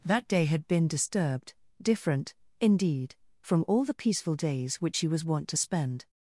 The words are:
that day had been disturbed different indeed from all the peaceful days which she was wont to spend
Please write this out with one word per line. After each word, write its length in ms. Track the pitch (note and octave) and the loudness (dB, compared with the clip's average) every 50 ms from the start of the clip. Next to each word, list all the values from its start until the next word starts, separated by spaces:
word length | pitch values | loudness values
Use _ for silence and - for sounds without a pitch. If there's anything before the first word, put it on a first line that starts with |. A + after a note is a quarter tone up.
| _ | _
that 240 | E3+ G3+ B3 A#3+ | 2 0 0 2
day 180 | - G3+ F3+ D#3+ | 0 2 2 2
had 220 | D3 E3 D#3 D#3 | 2 0 -2 0
been 200 | - F3+ E3+ E3 | 0 2 2 2
disturbed 640 | D#3 D#3 C#3+ - - - G3+ E3+ C#3+ C3 B2+ _ - - _ - - _ _ | 0 0 -2 -4 -2 -2 -2 0 0 -2 -4 _ -14 -20 _ -20 -20 _ _
different 540 | - A3 A3+ - - E3+ C#3 C3+ - - - _ - - _ _ | 0 0 0 0 0 0 0 0 -2 -6 -14 _ -20 -20 _ _
indeed 560 | A#3 G#3+ G3+ F3+ F#3+ F3 D3 C3 B2+ C#3 - _ - - - _ - | 4 4 4 4 4 2 0 0 -4 -8 -10 _ -20 -20 -20 _ -2
from 200 | - F#3 E3 D#3+ | 2 2 2 2
all 160 | - G3+ A#3+ C#4 | 2 2 0 2
the 100 | C4 - | 0 -4
peaceful 420 | - - A#3 G#3 - - E3+ D#3 | -2 0 0 0 0 -2 -4 -4
days 460 | D3 - D#3 C#3 C3 B2+ C3 - - | -2 -2 -2 -2 -2 -4 -6 -4 -4
which 160 | E3+ D#3+ - | -4 -4 -2
she 140 | - - D#3 | -2 -2 -2
was 160 | D#3+ D#3+ D#3+ | -2 -2 -2
wont 240 | D#3+ D#3+ D3 D#3 - | -2 -2 -2 -4 -4
to 80 | - | -4
spend 520 | - - - G3 E3+ C#3+ B2+ B2+ B2 - _ _ _ _ | -4 -4 -2 -2 -2 -2 -2 -4 -6 -10 _ _ _ _